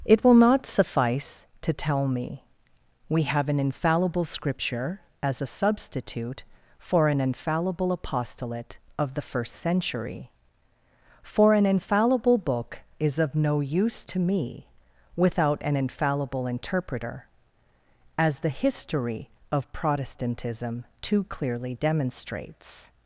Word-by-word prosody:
It 220 0 +6
will 250 -1 +10
not 240 +3 +8
suffice 135 -8 +1 0.2
to 160 - 0
tell 140 -1 0
me: 125 -2 -4 0.7
"We 160 +1 +2
have 145 +1 0
an 145 -1 +2
infallible 165 +5 +1
Scripture 140 +3 -3 0.2
as 140 -1 0
a 130 - 0
substitute 130 - -2 0.4
for 165 -4 +3
an 145 -2 +2
infallible 165 +7 -1
apostolate 120 -6 -5 0.2
of 145 -3 -1
the 150 - -3
first 120 -4 -5
century," 175 +1 -2 0.9
for 215 0 +5
an 205 -1 +5
infallible 225 +6 +4
book 130 - -4 0.2
is 150 -1 +1
of 155 -3 +1
no 150 -1 +2
use 180 - 0
to - - -5
me 180 -7 -1 0.5
without 170 -4 +2
an 145 - 0
infallible 135 -1 -1
interpreter, 125 - -4 0.9
as 155 -4 +3
the 165 - 0
history 140 - -2 0.2
of 145 -4 -2
Protestantism 120 -5 -3 0.2
too 205 -2 +1
clearly 125 -7 -5
demonstrates. 150 -2 -4
150 Hz, 115 wpm, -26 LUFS, 130-180 Hz, 0.9 s, will